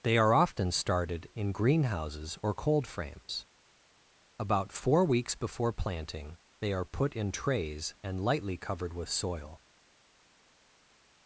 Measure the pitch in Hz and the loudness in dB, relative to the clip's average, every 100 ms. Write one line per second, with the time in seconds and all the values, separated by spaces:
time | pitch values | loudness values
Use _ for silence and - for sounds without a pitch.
0 | 117 113 110 123 175 - 92 - - 90 | 4 6 6 6 4 2 0 0 2 2
1 | 87 85 - 117 101 95 113 160 131 90 | 2 -4 -6 -4 -2 2 4 4 2 0
2 | 78 76 78 - 107 - 151 151 131 - | -4 -6 -10 -4 -2 0 2 0 0 -8
3 | 73 - - - - _ _ _ _ _ | -8 -10 -10 -10 -12 _ _ _ _ _
4 | _ _ _ - 104 101 98 - 127 156 | _ _ _ -8 0 2 0 -2 4 4
5 | 180 123 120 - 110 - 117 - 107 85 | 6 2 0 -6 -6 0 -2 0 -2 -2
6 | 78 78 76 85 _ _ 107 95 90 - | -6 -8 -10 -14 _ _ -2 -2 -4 -2
7 | 139 113 104 - - 127 78 76 - - | -2 0 -2 -2 -2 0 -2 -6 -8 -8
8 | 98 92 104 151 98 90 - 92 90 87 | -6 -2 0 0 -2 -6 -6 -4 -4 -6
9 | 82 - 95 85 71 85 _ _ _ _ | -6 -4 -2 -4 -8 -16 _ _ _ _
10 | _ _ _ _ _ _ _ _ _ _ | _ _ _ _ _ _ _ _ _ _
11 | _ _ | _ _